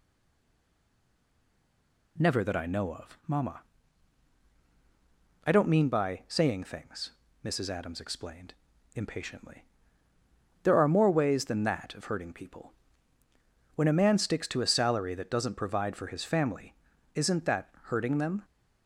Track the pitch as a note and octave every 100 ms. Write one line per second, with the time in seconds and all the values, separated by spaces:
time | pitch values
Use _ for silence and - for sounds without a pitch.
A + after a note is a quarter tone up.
0 | _ _ _ _ _ _ _ _ _ _
1 | _ _ _ _ _ _ _ _ _ _
2 | _ - E3+ B2 G2 F#2 E2 G2 F#2 D#2
3 | - - - D3 A#2 - _ _ _ _
4 | _ _ _ _ _ _ _ _ _ _
5 | _ _ _ _ - G3+ G3+ D#3+ C#3+ A#2
6 | F#2+ F#2 - - D3+ F#2+ F#2 D#2+ - -
7 | - _ _ _ A2+ - F#2+ F2+ F2 E2+
8 | - - F2 E2 F2+ - _ _ _ -
9 | G#2 - - G2 - - _ _ _ _
10 | _ _ _ _ _ _ F#3 F3 D3+ F3+
11 | G#3+ D#3+ C#3+ C3+ - G#2+ G#2+ F#2 - A2
12 | - G#2 E2+ - F#2 - - _ _ _
13 | _ _ _ _ _ _ _ - D#3 D#3
14 | G3+ G#3 - D#3 - C3 A2+ - A#2+ A#2
15 | F#2 F2+ F#2 A#2+ B2 G2+ G2+ G2+ G2+ -
16 | F2+ F2+ - E3 C#3 F2+ - _ _ _
17 | _ - D3+ F3 D#3 G2+ - _ - A#2
18 | A#2+ D3 D#3 G3 - _ _ _